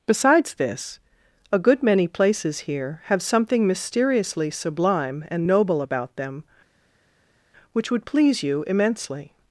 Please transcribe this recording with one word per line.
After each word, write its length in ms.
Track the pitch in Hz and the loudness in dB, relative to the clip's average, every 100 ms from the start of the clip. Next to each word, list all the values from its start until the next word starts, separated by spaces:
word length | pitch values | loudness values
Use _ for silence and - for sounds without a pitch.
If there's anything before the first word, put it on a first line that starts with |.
| - | 0
Besides 480 | 214 269 330 - | 2 6 4 2
this, 440 | - 202 202 - - _ _ _ _ _ | -4 -4 -4 -12 -18 _ _ _ _ _
a 80 | 196 | 2
good 240 | 202 277 | 4 4
many 240 | 233 196 175 | 4 2 2
places 520 | - 196 208 160 147 | 2 2 2 -4 -6
here 420 | - 143 131 156 | -6 -6 -6 -10
have 180 | - 196 | -2 -2
something 440 | - 226 226 247 202 | 2 0 2 2 2
mysteriously 840 | 185 - 233 269 254 196 - 156 | 0 -4 -2 0 0 -2 -4 -6
sublime 760 | - 170 151 180 180 135 143 151 | -6 -8 0 0 0 -2 -8 -6
and 200 | 170 170 | -4 2
noble 360 | 196 196 156 | 2 2 -2
about 360 | 135 127 123 - | -2 -4 -4 -8
them, 280 | 135 135 - _ _ _ _ _ _ _ _ _ _ _ _ | -8 -10 -16 _ _ _ _ _ _ _ _ _ _ _ _
which 180 | 226 220 | -6 -4
would 140 | 240 | -6
please 380 | - 294 294 247 | -2 2 2 2
you 200 | 143 143 - | -2 -4 -2
immensely. 680 | 196 208 220 - 143 143 _ _ | 0 0 -2 -8 -12 -14 _ _